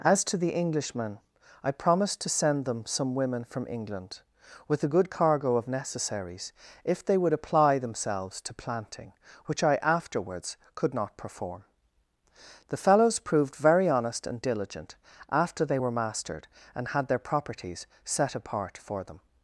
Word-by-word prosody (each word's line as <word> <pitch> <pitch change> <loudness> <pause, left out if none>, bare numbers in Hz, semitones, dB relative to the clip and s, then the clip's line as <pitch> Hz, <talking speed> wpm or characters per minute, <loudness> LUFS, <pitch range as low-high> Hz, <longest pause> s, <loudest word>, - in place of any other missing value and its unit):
As 195 0 +6
to 205 - 0
the 175 -2 0
Englishmen, 140 -11 -2 0.4
I 135 - +1
promised 175 +7 +2
to - - -3
send 145 -5 +3
them 115 -4 -4
some 130 0 0
women 125 -2 -1
from 125 +1 -7
England, 105 -5 -9 0.5
with 150 0 0
a - - +4
good 175 +5 +3
cargo 145 -7 +3
of 115 - -3
necessaries, 110 -8 -4 0.3
if 175 +1 -1
they 195 -2 +4
would 170 -3 +3
apply 150 -2 +5
themselves 105 -6 -5
to - - -8
planting, 115 -4 -9 0.3
which 155 +1 -2
I 150 -3 +6
afterwards 150 - -1 0.2
could - - -1
not - - -4
perform. - - -10 1.0
The - - -5
fellows 220 +4 +7
proved 145 -4 +1
very 170 +4 +6
honest 120 -7 +1
and 120 -2 -7
diligent 105 -6 -4 0.3
after 165 -1 +2
they 140 -2 +1
were 125 -2 0
mastered 115 -2 -4 0.3
and 125 -1 -6
had 140 0 -1
their 130 - +2
properties 120 - -5 0.2
set - - +1
apart - - -6
for - - -7
them. - - -18
135 Hz, 155 wpm, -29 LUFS, 115-160 Hz, 1.0 s, fellows